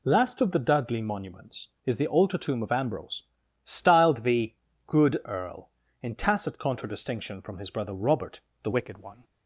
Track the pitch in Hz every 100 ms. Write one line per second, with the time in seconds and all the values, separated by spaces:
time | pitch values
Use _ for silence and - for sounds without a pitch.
0 | 131 180 254 - 220 165 123 147 127 117
1 | 107 104 95 87 - - - _ - 110
2 | 151 151 190 165 - 123 110 123 131 87
3 | 76 - _ _ _ _ - - 190 165
4 | 165 123 117 120 113 _ _ _ - 151
5 | 147 - - 95 90 - - _ _ _
6 | 120 107 - 208 - - 143 123 107 101
7 | - 113 - 95 - 90 98 110 101 95
8 | 113 151 92 - _ _ 110 120 - 98
9 | 101 110 _ _